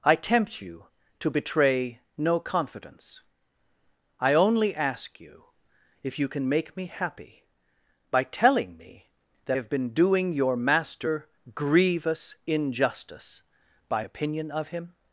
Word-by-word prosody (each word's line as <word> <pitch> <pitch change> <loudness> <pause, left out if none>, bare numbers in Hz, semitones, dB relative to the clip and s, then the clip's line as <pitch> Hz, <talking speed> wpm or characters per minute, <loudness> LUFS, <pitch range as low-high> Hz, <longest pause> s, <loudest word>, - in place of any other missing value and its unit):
I 155 - +7
tempt 220 - +1
you 85 -3 -15 0.3
to - - 0
betray 130 -5 +2 0.2
no 165 +3 +2
confidence 170 -4 -4 1.0
I 130 +2 +4
only 210 +5 +4
ask 140 -4 -2
you - - -22 0.6
if 135 - -6
you 145 -2 0
can 135 -2 -3
make 155 +3 -1
me 185 -1 -7
happy - - -8 0.7
by - - +3
telling 85 -2 +3
me 85 - -22 0.4
that 130 0 0
have 130 -4 -2
been 130 -3 -2
doing 185 +5 +3
your 130 -3 +1
master 155 +3 +1 0.3
grievous 160 +2 +3
injustice 140 -5 -1 0.4
by - - -1
opinion 155 +1 -5
of 155 +1 -5
him? 170 +1 -9
150 Hz, 125 wpm, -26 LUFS, 130-170 Hz, 1.0 s, I